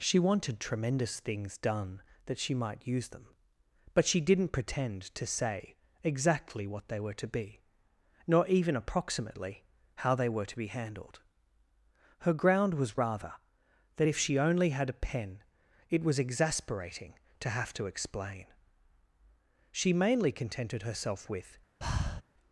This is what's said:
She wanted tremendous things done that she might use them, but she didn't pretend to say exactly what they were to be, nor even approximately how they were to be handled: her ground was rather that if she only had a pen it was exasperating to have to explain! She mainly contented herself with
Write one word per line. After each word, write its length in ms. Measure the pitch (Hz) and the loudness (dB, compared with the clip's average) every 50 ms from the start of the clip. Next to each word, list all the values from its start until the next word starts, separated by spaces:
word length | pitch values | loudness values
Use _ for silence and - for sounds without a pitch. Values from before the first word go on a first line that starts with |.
She 160 | - - - | 2 6 6
wanted 420 | 180 170 185 208 202 - - 113 104 | 6 6 6 4 2 2 -2 -6 -6
tremendous 600 | - - 120 110 110 120 135 131 123 107 - - | -4 -4 -2 0 0 2 2 2 0 -2 -4 -6
things 400 | _ 120 107 104 101 98 - - | _ -4 -4 -4 -4 -6 -8 -2
done 420 | - 117 107 107 101 92 95 98 - - - _ - | 0 0 0 0 -2 -4 -8 -12 -14 -20 -20 _ -6
that 140 | - 131 - | -6 -4 -4
she 160 | - - 139 | -2 -2 0
might 320 | 123 120 107 104 107 - | 0 0 -4 -6 -8 -4
use 220 | 123 123 127 117 - | -2 -2 -2 -2 -6
them, 260 | - - 104 - - _ _ _ _ _ _ _ _ _ _ - _ | -12 -16 -18 -20 -20 _ _ _ _ _ _ _ _ _ _ 2 _
but 100 | 180 160 | 4 4
she 160 | - - 175 | 4 2 2
didn't 280 | 147 151 190 185 190 | 6 6 6 6 4
pretend 560 | 165 - 135 110 - - 147 135 120 101 92 92 - _ | 0 0 -2 -2 -2 -4 -4 -4 -4 -4 -8 -10 -12 _
to 140 | - 131 | -8 -6
say 480 | - - - 127 113 101 92 - - - _ _ _ _ _ | -4 -2 -2 -2 -2 -2 -4 -8 -14 -20 _ _ _ _ _
exactly 640 | - 170 143 131 135 170 156 143 - - - 110 101 | -2 -2 -2 2 2 2 2 2 -2 -10 -8 -8 -6
what 220 | 98 101 101 - | -6 -6 -8 -8
they 120 | - 113 104 | -6 -6 -4
were 140 | 104 104 101 | -4 -6 -6
to 140 | - - | -6 -8
be, 340 | 110 - 123 107 101 107 - _ _ _ _ _ _ _ _ _ _ _ _ - | -4 -4 -6 -6 -6 -14 -20 _ _ _ _ _ _ _ _ _ _ _ _ 0
nor 220 | - 165 170 180 | 4 4 4 6
even 280 | 190 185 185 170 165 147 | 6 4 4 4 4 0
approximately 880 | 117 - - - 180 - - - - 117 98 - - 92 95 104 - _ _ _ _ _ _ _ | 0 -2 0 -2 -2 -2 0 -4 -4 -6 -6 -8 -8 -8 -8 -8 -12 _ _ _ _ _ _ _
how 180 | - - 127 131 | -2 2 2 2
they 120 | 127 127 | 4 2
were 200 | 120 113 110 101 | 0 0 -2 -4
to 80 | - - | -4 -6
be 180 | 120 110 98 - | -6 -6 -6 -6
handled: 480 | 127 117 107 107 87 - - - - _ _ _ _ _ _ _ _ _ _ _ _ _ _ _ _ _ _ _ _ | -8 -8 -8 -10 -12 -14 -16 -20 -20 _ _ _ _ _ _ _ _ _ _ _ _ _ _ _ _ _ _ _ _
her 120 | - 175 165 | 0 0 2
ground 400 | 147 - 180 185 196 208 202 170 | 4 4 4 6 6 2 2 2
was 260 | 143 135 113 - | 0 0 0 0
rather 360 | - 123 113 110 101 - 80 - - _ _ _ _ _ _ _ _ _ _ _ | 0 0 0 0 -4 -6 -10 -14 -16 _ _ _ _ _ _ _ _ _ _ _
that 100 | - 156 | 2 2
if 140 | 156 147 - | 2 4 2
she 200 | - - 143 135 | 0 2 2 4
only 300 | 143 165 170 175 180 170 | 4 4 4 4 4 2
had 220 | 135 135 139 127 | 2 0 -2 -2
a 100 | 123 _ | -2 _
pen 420 | - - - 127 107 95 92 101 _ _ _ _ _ _ _ _ _ _ | -4 -2 -2 -4 -6 -6 -12 -16 _ _ _ _ _ _ _ _ _ _
it 160 | 170 165 160 | -2 2 2
was 140 | 160 139 135 | 2 2 2
exasperating 1000 | 131 123 123 - 160 160 - - - - 123 98 90 87 - - 95 87 - - _ _ _ _ | 0 -2 2 2 2 2 2 -4 -4 -4 -6 -4 -6 -8 -10 -14 -14 -16 -18 -20 _ _ _ _
to 80 | - 131 | -6 -4
have 240 | 101 123 104 - | -2 -2 -4 -6
to 140 | - - 110 | -6 -6 -6
explain! 600 | 95 - - - - - 104 98 101 98 95 - - - _ _ _ _ _ _ _ _ _ _ _ _ _ - - _ _ _ _ _ _ _ _ | -4 -4 -8 -10 -6 -6 -6 -6 -6 -8 -12 -14 -18 -20 _ _ _ _ _ _ _ _ _ _ _ _ _ -20 -20 _ _ _ _ _ _ _ _
She 220 | - - - 185 175 | -8 0 2 2 4
mainly 360 | 175 190 214 254 247 196 143 | 4 4 4 4 4 2 0
contented 520 | - - 135 104 - - 120 107 127 113 | 0 0 -6 -4 -4 -6 -6 -4 -4 -4
herself 480 | 101 117 104 - - 117 101 - - - | -4 -6 -6 -4 -4 -4 -4 -4 -6 -6
with 260 | 107 92 - - - - _ _ _ _ - - - - - - - - - _ _ _ _ _ | -6 -6 -6 -10 -20 -20 _ _ _ _ -4 -2 0 0 0 0 -4 -8 -12 _ _ _ _ _